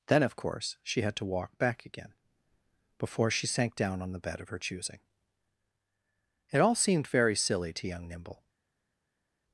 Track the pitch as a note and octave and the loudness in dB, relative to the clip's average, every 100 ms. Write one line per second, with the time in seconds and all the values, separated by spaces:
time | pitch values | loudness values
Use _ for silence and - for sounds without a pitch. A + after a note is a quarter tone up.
0 | - C#3+ B2+ - - - - - - - | 4 4 4 0 -6 -6 -8 -10 -4 -2
1 | G#2 - G2 F#2 F2+ _ B2+ A2+ - - | -2 -2 -4 -4 -6 _ -2 -2 -14 -16
2 | - _ _ _ _ _ _ _ _ _ | -16 _ _ _ _ _ _ _ _ _
3 | A#2 - A2+ - A2+ - A#2 - G2+ F#2+ | -4 2 2 2 -2 0 -2 0 -2 -2
4 | F#2 F#2 E2+ E2+ - F2+ - F2+ - - | -6 -6 -6 -8 -10 -8 -8 -8 -10 -12
5 | _ _ _ _ _ _ _ _ _ _ | _ _ _ _ _ _ _ _ _ _
6 | _ _ _ _ _ C#3 G3+ A#3+ - F3 | _ _ _ _ _ 4 6 6 4 2
7 | C3+ C3 A#2 G2+ - G2+ E2+ - F#2+ F2 | 4 4 4 4 0 0 -2 -6 -6 -6
8 | F2 E2+ E2+ - _ _ _ _ _ _ | -8 -12 -12 -16 _ _ _ _ _ _
9 | _ _ _ _ _ | _ _ _ _ _